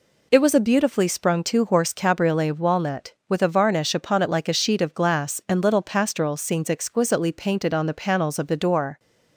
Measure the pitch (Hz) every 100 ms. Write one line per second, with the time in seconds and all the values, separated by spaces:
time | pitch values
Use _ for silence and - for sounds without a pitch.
0 | _ _ _ 262 294 285 214 254 269 -
1 | 180 - 180 170 165 233 226 175 165 -
2 | 190 180 165 156 156 151 170 180 151 135
3 | - _ _ 190 180 185 214 175 151 175
4 | - 202 170 165 170 165 - 214 165 -
5 | 175 156 143 - - 185 196 214 - 202
6 | 208 - 156 147 - 165 160 160 - 233
7 | 240 165 165 - 202 196 170 160 156 151
8 | 208 190 156 151 151 156 180 175 139 147
9 | _ _ _